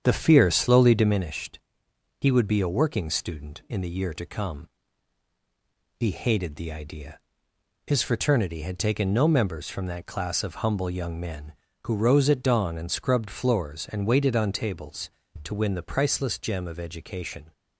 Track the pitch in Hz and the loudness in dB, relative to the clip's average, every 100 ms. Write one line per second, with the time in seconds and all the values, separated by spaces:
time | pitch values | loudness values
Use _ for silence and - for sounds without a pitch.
0 | 127 117 - 156 92 - - 123 123 110 | 2 2 6 8 8 2 6 8 8 6
1 | 107 101 82 - - - _ _ _ _ | 4 2 -2 -8 -12 -16 _ _ _ _
2 | _ _ 139 123 101 104 92 95 147 110 | _ _ 2 2 4 2 2 2 0 0
3 | 80 - - 76 76 76 _ 107 90 90 | -2 -4 -4 -8 -10 -14 _ -4 -2 -2
4 | 95 78 85 - 98 73 78 _ _ _ | -4 -4 -8 -4 -4 -6 -12 _ _ _
5 | _ _ _ _ _ _ _ _ _ _ | _ _ _ _ _ _ _ _ _ _
6 | 113 - 123 107 85 76 82 78 73 78 | -2 0 0 0 -2 -6 -8 -8 -10 -10
7 | 73 - _ _ _ _ _ _ - 143 | -12 -16 _ _ _ _ _ _ -4 -2
8 | - 117 - 135 92 82 80 92 107 107 | 0 -2 2 2 2 -4 -6 -2 -2 0
9 | 98 107 156 147 101 80 - - 92 87 | 0 2 4 2 0 -4 -8 -6 -6 -6
10 | - - 90 - 95 - 113 101 90 90 | -8 -6 -4 -4 -6 -2 -2 0 -2 -2
11 | 85 82 85 76 76 - _ _ - 107 | -4 -4 -6 -8 -12 -18 _ _ -4 0
12 | 113 143 135 139 131 117 90 82 85 - | 4 4 4 2 2 2 0 -4 -6 -4
13 | - 127 110 - 127 110 73 76 - 107 | 0 0 0 -2 0 2 0 -10 -6 -2
14 | 101 135 139 113 104 - 110 92 76 - | 2 2 2 0 0 -2 -4 -6 -10 -12
15 | - _ _ - - 104 107 92 - - | -14 _ _ -14 -6 -2 0 0 -2 0
16 | 143 - 131 - - 95 87 82 85 85 | 0 0 -4 -4 -4 -4 -4 -6 -8 -10
17 | - 92 87 82 76 _ _ | -8 -8 -8 -12 -16 _ _